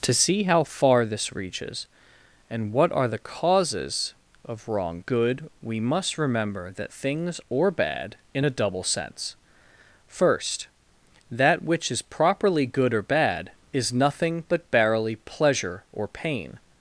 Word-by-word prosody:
To 125 - +4
see 175 - +5
how 170 -4 +5
far 130 -4 +4
this 105 -1 -3
reaches, 95 -3 -7 0.6
and 110 -2 -5
what 150 +9 +4
are 130 - +2
the 110 -2 -5
causes 180 -1 0 0.3
of 115 -1 -11
wrong 90 -5 -4
good, 125 +5 0
we 110 0 -5
must 160 +10 -1
remember 105 -10 -2
that - - -9
things 160 +5 -4
or 195 +3 +3
bad 175 - -3 0.2
in 135 +1 0
a 150 - +2
double 95 -6 -2
sense: - - -2 0.7
First, - - +1 0.6
THAT - - +4
WHICH 165 -1 0
IS 125 - -1
PROPERLY 165 -4 +2
GOOD 125 -1 +1
OR 110 - +2
BAD, - - +1 0.2
IS 125 -3 0
NOTHING 160 +5 +1
BUT 170 -1 -1
BARELY 110 0 +3
PLEASURE 110 - 0
OR 105 - -5
PAIN. 105 - -6
125 Hz, 145 wpm, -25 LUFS, 110-160 Hz, 0.7 s, see